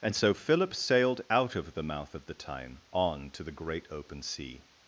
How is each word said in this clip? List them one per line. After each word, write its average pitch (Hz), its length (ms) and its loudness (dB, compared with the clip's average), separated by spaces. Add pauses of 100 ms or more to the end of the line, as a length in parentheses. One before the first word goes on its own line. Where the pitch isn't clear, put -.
And 107 140 0
so 104 180 6
Philip 175 420 2
sailed 127 560 4
out 123 260 4
of 78 200 -4
the 80 80 -4
mouth 73 320 -6
of 76 120 -12
the 82 80 -10
Tyne 65 440 -12 (140)
on 78 380 0
to - 120 -14
the 80 80 -8
great 82 400 -6
open 73 320 -10
sea. 65 400 -10 (240)